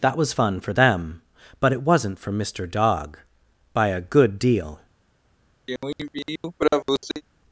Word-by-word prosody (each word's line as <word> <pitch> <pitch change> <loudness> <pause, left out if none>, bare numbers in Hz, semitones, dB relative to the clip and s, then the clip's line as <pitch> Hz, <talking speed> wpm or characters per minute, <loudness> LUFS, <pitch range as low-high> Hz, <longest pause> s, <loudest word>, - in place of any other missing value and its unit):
That 130 +3 +2
was 155 -4 +1
fun 105 -7 0
for 105 - -6
them, 90 -9 +3 0.4
but 135 -1 +4
it 130 0 -3
wasn't 130 - +2
for 100 - -8
Mister 105 -2 -4
Dog, 85 -6 0 0.6
by 110 -1 +3
a 90 -2 -2
good 100 +2 +3
deal. 95 -12 0
105 Hz, 120 wpm, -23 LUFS, 90-125 Hz, 0.6 s, but